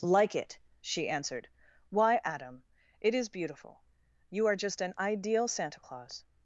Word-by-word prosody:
"Like 200 +4 +6
it!" - - -4 0.2
she - - -1
answered, - - -3 0.4
"Why, 220 +3 +6
Adam, 130 -2 -6 0.4
it 220 +2 +4
is 250 -3 0
beautiful. 165 -7 -9 0.5
You 215 +4 +2
are 205 - +5
just 200 -1 -3
an 185 0 -3
ideal 215 +4 +1
Santa 150 -10 -2
Claus." 125 -2 -13
200 Hz, 150 wpm, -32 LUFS, 165-215 Hz, 0.5 s, Like